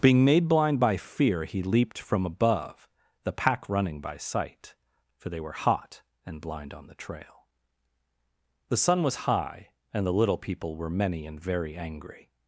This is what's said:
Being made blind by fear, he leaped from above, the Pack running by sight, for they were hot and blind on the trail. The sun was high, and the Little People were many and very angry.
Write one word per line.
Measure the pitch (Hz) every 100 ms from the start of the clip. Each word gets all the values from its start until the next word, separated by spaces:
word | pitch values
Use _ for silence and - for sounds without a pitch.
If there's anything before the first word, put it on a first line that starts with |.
Being | 131 127
made | 135 160 170
blind | 160 151 139
by | 120 98
fear, | - - 135 85
he | 80 98
leaped | 92 113 120 -
from | - 101
above, | 92 85 113 95 71 - _ _ _ _
the | -
Pack | - 131 120 -
running | 101 95 76
by | 76 78
sight, | - 110 76 _ - _ _ _ _ _
for | 90
they | 85
were | 78
hot | - 123 101 - - _ _
and | - 80
blind | 80 80 73
on | 73 69
the |
trail. | - - 80 - _ _ _ _ _ _ _ _ _ _ _ _ _ _
The | 117
sun | - 180
was | 151 - -
high, | 104 71 95 - _ _
and | 107 95
the |
Little | 92 110 87
People | - 90 82 78
were | 82
many | 90 98 85 78
and | 76
very | 90 90 80
angry. | 82 82 78 - - _ _